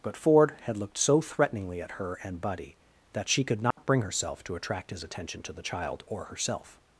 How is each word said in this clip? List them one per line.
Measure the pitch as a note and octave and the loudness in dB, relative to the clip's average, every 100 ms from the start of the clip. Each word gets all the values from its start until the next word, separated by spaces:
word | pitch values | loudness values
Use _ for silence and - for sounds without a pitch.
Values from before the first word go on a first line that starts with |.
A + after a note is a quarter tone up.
But | A2 - | -8 0
Ford | E3 D#3 D3+ - | 8 8 8 2
had | - G#2 | -6 -4
looked | G2+ - | -4 0
so | - D3 | 4 4
threateningly | D#3 - C#3+ A2 F#2+ F2 | 4 2 2 2 -4 -6
at | E2 | -8
her | - F#2 F2+ | -8 -8 -6
and | G2 F2 | -8 -6
Buddy | G2+ F2 C#2 _ _ _ _ | -4 -6 -10 _ _ _ _
that | G#2+ G2 | -6 0
she | - | 0
could | C3 G#2+ | 2 2
not | A#2+ - | 2 0
bring | - C3+ | 2 2
herself | G2 - - C#2+ | 2 -2 -4 -6
to | - E2+ | -8 -8
attract | - F#2+ - | -4 -6 -6
his | F2+ | -10
attention | E2 - D#2+ D#2 | -10 -10 -10 -10
to | - | -12
the | D#2 | -10
child | - F2+ D#2+ - - | -8 -4 -4 -6 -8
or | G2+ - | -8 -8
herself. | - - A2 - - _ | -6 -4 -4 -8 -20 _